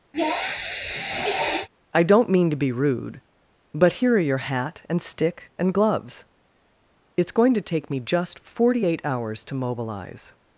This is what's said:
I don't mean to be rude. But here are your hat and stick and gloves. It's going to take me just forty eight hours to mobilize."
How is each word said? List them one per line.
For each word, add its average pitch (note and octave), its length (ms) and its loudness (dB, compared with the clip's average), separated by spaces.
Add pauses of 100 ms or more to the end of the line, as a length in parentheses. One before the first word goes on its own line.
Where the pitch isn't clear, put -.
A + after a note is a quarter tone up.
(1900)
I E3+ 100 4
don't G3+ 260 4
mean F3+ 200 4
to D3 60 0
be C3+ 160 0
rude. A#2 500 -2 (520)
But E3+ 200 4
here B3 200 2
are G#3+ 60 4
your C#3 180 2
hat C3 520 -4
and E3+ 120 0
stick - 560 -4
and F3+ 160 0
gloves. F#3+ 500 0 (920)
It's F3 160 0
going A#3+ 220 4
to G3+ 60 2
take - 300 -4
me C3+ 100 -2
just F3 380 -2
forty A#3 480 0
eight E3 200 0
hours A#2 420 -4
to - 80 -8
mobilize." A2+ 800 -6 (240)